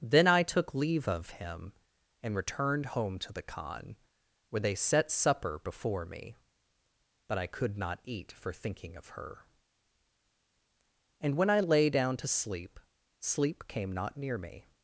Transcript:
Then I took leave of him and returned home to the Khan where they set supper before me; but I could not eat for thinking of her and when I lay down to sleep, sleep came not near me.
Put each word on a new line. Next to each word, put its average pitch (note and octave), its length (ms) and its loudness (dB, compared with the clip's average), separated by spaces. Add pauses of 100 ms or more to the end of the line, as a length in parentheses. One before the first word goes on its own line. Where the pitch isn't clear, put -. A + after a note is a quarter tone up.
Then C#3+ 220 8
I F3+ 160 8
took - 320 0
leave D3+ 340 0
of F2 340 -4
him E2+ 320 -10 (500)
and G#2+ 120 -2
returned C#3 520 -2
home G2 320 -2
to - 120 -8
the F2+ 120 -8
Khan - 540 -10 (520)
where A2 100 -2
they G#2 140 2
set - 380 2
supper E2+ 520 0
before F#2+ 420 -2
me; F2 300 -12 (920)
but G#2+ 100 0
I F2+ 80 0
could G#2 320 -2
not F2+ 260 -4
eat A2+ 280 -8
for - 200 -8
thinking F2 460 -8
of - 140 -16
her - 360 -12 (1800)
and C#3+ 140 0
when F#3 140 4
I G#3 100 6
lay D3+ 300 6
down C3 260 2
to C3+ 120 -6
sleep, - 520 -4 (400)
sleep - 480 -2
came F#2+ 240 -4
not F#2 240 -4
near C3+ 220 -4
me. - 260 -10 (200)